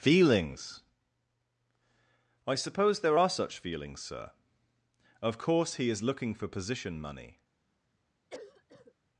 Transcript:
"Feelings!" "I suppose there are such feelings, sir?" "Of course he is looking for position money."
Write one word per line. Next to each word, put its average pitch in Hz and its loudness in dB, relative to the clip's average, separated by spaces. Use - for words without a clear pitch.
"Feelings!" 123 4
"I 135 0
suppose 196 0
there 156 4
are 180 6
such - -4
feelings, 73 -8
sir?" 58 -12
"Of 110 -4
course 165 0
he 123 0
is 104 -2
looking 123 -4
for 101 -8
position 95 -8
money." 65 -14